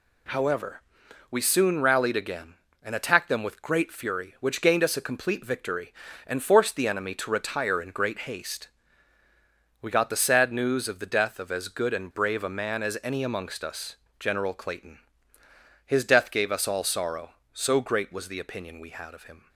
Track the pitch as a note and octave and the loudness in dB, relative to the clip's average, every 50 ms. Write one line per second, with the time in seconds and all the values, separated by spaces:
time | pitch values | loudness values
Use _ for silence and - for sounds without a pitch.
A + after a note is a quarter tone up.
0 | _ _ _ _ _ - - C3+ C3+ C#3+ D3 A#2+ G2+ G2 - - _ _ _ _ | _ _ _ _ _ -4 -2 0 2 2 0 0 -2 -10 -12 -16 _ _ _ _
1 | _ - - - - _ B2 B2 A#2+ - - F3+ F#3+ F#3 F3 D#3 C3 C3 C3 C3 | _ -20 -20 -20 -14 _ -4 0 0 2 4 4 4 4 4 4 4 6 6 6
2 | B2+ A#2+ A#2 G#2+ G2 G2 F#2 E2 E2 E2 F2 _ _ _ _ _ - A2 A2+ A2 | 4 4 2 0 -2 -2 -8 -8 -10 -16 -20 _ _ _ _ _ -10 -6 -6 -4
3 | - - F3 F3 - - C3+ A2+ G#2+ G2+ - _ - - D#3 E3 E3 - - - | 2 4 4 4 4 2 -2 -2 -2 -6 -8 _ -4 -2 0 0 0 -2 -8 -8
4 | - G#2+ F#2+ F#2 F#2 F#2+ - _ - C3 C3 - - E3+ E3+ E3+ E3 D#3 - C#3 | -6 -4 -4 -4 -8 -10 -12 _ -2 -2 -2 4 4 4 6 6 2 0 0 -4
5 | - - B2+ - - F#3 G3+ - - A2+ B2+ - - - F2+ F2 F2 - _ - | -4 -6 -8 -6 -4 -4 -4 -4 -4 -6 -6 -4 -4 -6 -4 -4 -6 -10 _ -20
6 | - - - - - - B2 C3+ - - F#3+ A3 G#3+ - - C#3+ B2+ G#2+ G2+ G2 | -18 -18 -18 -18 -8 -6 -6 -6 4 8 8 8 8 6 -2 0 0 0 0 -2
7 | F#2+ F#2+ F#2+ - - - A2 G#2 - - - C#3+ C3 G#2 F#2+ F2 E2+ F#2 - - | -4 -6 -6 -6 -2 -2 -2 -2 -2 -2 -4 -2 0 0 0 0 -2 -6 -4 -2
8 | G2+ G#2 - - - C#3 A#2 F2+ F2+ - - - - - _ _ _ _ _ _ | -2 -2 -2 -6 -8 -8 -10 -8 -8 -10 -10 -10 -12 -20 _ _ _ _ _ _
9 | _ _ _ _ _ _ _ _ _ _ _ _ _ _ _ _ - A2 A#2 A2+ | _ _ _ _ _ _ _ _ _ _ _ _ _ _ _ _ -8 2 2 2
10 | A2+ - A2 - - - B2+ B2+ B2+ A#2+ A#2 A#2+ B2 B2+ B2+ C3 A2+ A2+ G2 F#2 | 2 2 0 0 2 6 6 6 6 4 2 -2 0 0 0 0 -2 -4 -8 -8
11 | G2+ F2 - G#2+ G#2+ A2 - - F#2+ F2+ F#2 F2+ F#2 F#2 - - A#2+ A#2+ A#2 G2 | -8 0 2 2 2 0 -2 -12 -6 -4 -4 -4 -4 -6 -4 -2 -2 0 0 -2
12 | F#2+ F2+ _ G#2 G#2 G#2 A2 G#2+ G2+ F#2 F#2 G2+ G#2 G#2+ A2 A2+ G#2+ G#2 G#2+ - | -6 -6 _ 0 0 0 0 -2 -4 -4 -4 -4 -4 -4 -4 -2 -2 -4 -4 -4
13 | - B2 C#3 C3+ C3+ B2 A#2 G2 F#2 F2+ - - - D#2 - - - - - _ | -6 -4 -4 -2 -2 -2 -4 -4 -6 -8 -10 -8 -10 -8 -8 -10 -12 -12 -14 _
14 | _ _ _ _ - G#2+ G2+ G2+ G2+ F#2+ F#2 - - F#2+ F2 F2 - E2+ D#2+ - | _ _ _ _ -4 -2 -2 0 -2 -4 -4 -6 -8 -8 -8 -8 -12 -20 -20 -20
15 | _ _ _ _ _ _ _ _ - - - - - - _ _ _ - C#3 C3+ | _ _ _ _ _ _ _ _ -20 -20 -20 -20 -20 -20 _ _ _ 0 0 0
16 | A#2 - C3+ A#2+ - - - A2 G2+ G2 G2+ F#2+ - A2 G2 F#2+ F2+ - - G#2 | 6 8 8 8 8 4 0 0 0 0 0 -2 0 -2 -2 0 0 -2 -2 -2
17 | F2+ E2 E2 E2 E2 - _ _ _ _ _ - - - C3 C3+ B2 - A#2+ G#2+ | -2 -2 -4 -6 -10 -14 _ _ _ _ _ -6 0 2 2 2 2 2 0 0
18 | G2 - F2+ F#2+ F2+ F#2 F#2+ F#2 F2 - - G#2 F2 E2 E2 E2 E2 E2 - - | 0 -2 -8 -10 -8 -8 -10 -10 -10 -10 -10 -12 -12 -12 -14 -16 -16 -14 -14 -14
19 | E2+ D#2+ E2 E2 - - E2+ E2 _ _ _ | -14 -14 -14 -18 -20 -20 -20 -20 _ _ _